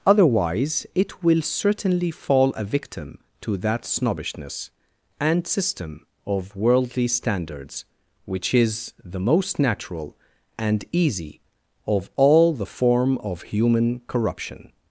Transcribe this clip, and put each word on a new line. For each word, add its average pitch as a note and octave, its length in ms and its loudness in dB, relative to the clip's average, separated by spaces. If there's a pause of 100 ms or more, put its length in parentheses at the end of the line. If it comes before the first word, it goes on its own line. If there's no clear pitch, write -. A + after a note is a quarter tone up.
Otherwise B2+ 800 4 (100)
it - 280 -2
will E3 180 4
certainly F3+ 680 0
fall C3+ 420 2
a A2 100 -4
victim G2+ 560 -6 (220)
to G#2 160 -2
that A2 280 -2
snobbishness - 840 -4 (500)
and E3 260 0
system - 600 -4 (200)
of G2 300 -4
worldly B2 520 0
standards E2 760 -4 (400)
which - 280 -4
is A#2 400 2 (100)
the F#2 160 -8
most C#3 400 0
natural F#2 560 -2 (420)
and G#2+ 340 0
easy G2+ 500 -2 (460)
of G2+ 280 0
all D#3 380 6
the A2+ 120 -4
form B2 540 2
of F#2 240 -6
human A#2 640 0
corruption. - 640 -4 (180)